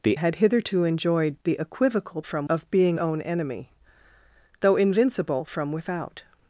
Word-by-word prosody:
The - - +3
Had 165 +1 0
hitherto 210 -3 +3
enjoyed 165 -2 +1
the 170 - 0
equivocal 200 0 -1
from 150 -1 -6
of 165 -1 -1
being 180 -4 +4
own 160 -1 -2
enemy, 160 -7 -5 0.9
though 195 0 +5
invincible 195 - +2
from 150 -2 -5
without. 165 +1 -7
170 Hz, 140 wpm, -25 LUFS, 155-190 Hz, 0.9 s, though